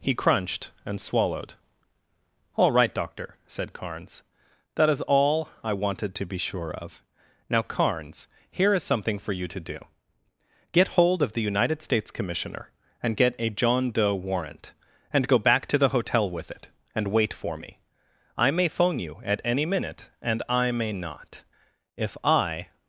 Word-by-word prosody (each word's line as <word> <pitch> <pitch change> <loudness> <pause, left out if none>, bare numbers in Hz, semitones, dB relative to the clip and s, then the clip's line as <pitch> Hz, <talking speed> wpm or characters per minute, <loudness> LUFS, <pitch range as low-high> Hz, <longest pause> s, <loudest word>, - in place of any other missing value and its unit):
"He 135 - +1
crunched 90 -5 +1
and 100 0 -5
swallowed - - -1 1.0
all - - +5
right, - - +5
Doctor," - - -6
said - - -6
Carnes. - - -10 0.5
"That 155 0 +5
is 145 - +1
all 145 +3 +3
I 110 - -1
wanted 100 -1 -2
to 100 0 -3
be 95 +1 -6
sure 85 -3 -4
of. - - -11 0.5
Now - - +3
Carnes, 80 -1 -1 0.2
here 200 +2 +3
is 185 - +2
something 105 -1 0
for 100 - -5
you 90 -1 -4
to 95 +2 -8
do. - - -8 1.0
Get 185 +2 +5
hold 175 -1 +5
of 130 - +2
the 115 - -1
United 120 +9 +1
States 110 -8 0
Commissioner 90 -6 -5 0.3
and 115 -2 0
get 125 +2 +4
a 115 -1 0
John 120 +3 +1
Doe 105 -2 +2
warrant 90 -5 -5 0.4
and 135 -3 +3
go 130 - +6
back 120 +4 +4
to 145 - +3
the 140 -2 +5
hotel 115 -5 +1
with 85 -2 -8
it - - -13 0.3
and 105 -2 -1
wait 110 +1 +2
for - - -6
me. - - -15 0.6
I 120 +4 +4
may 175 +4 +3
phone 175 -3 +1
you 80 -3 -8
at 100 0 0
any 125 +5 +1
minute 190 +4 -3
and 115 -1 0
I 125 0 +3
may 115 -2 -1
not. 85 -6 -9 0.5
If - - -4
I - - +2
115 Hz, 170 wpm, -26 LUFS, 100-140 Hz, 1.0 s, go